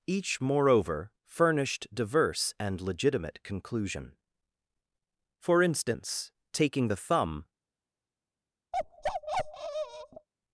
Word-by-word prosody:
Each, 190 -3 -1
moreover, 130 - +4
furnished 155 -5 +2
diverse 110 -2 +2
and 95 -3 -4
legitimate 95 -3 -1
conclusion. 95 - -6 1.2
For 175 0 +5
instance 170 -5 0 0.2
(taking 140 -6 +2
the 100 -3 0
thumb). 80 -4 0
115 Hz, 70 wpm, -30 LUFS, 95-145 Hz, 1.2 s, For